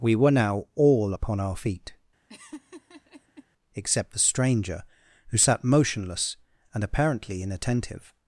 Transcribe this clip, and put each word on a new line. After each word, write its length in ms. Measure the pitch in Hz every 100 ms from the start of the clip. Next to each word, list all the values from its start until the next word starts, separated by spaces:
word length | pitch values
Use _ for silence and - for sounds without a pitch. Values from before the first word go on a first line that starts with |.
We 140 | 117
were 160 | 110 139
now 340 | 139 107 101 -
all 400 | - 147 127 101
upon 300 | 95 - 101
our 160 | 98
feet, 400 | 92 117 92 - - _ _ _ - - 294 _ 349 _ 349 _ 320 _ - _ _ _
except 400 | - - 113 101
the 80 | -
stranger, 640 | - - 131 120 95 80 - _ _ _ -
who 80 | 107
sat 260 | - 117
motionless 720 | 123 147 143 - 92 87 - - _ _ _
and 120 | 113
apparently 580 | 101 - 156 120 - 92
inattentive. 720 | 95 92 - 120 - - - _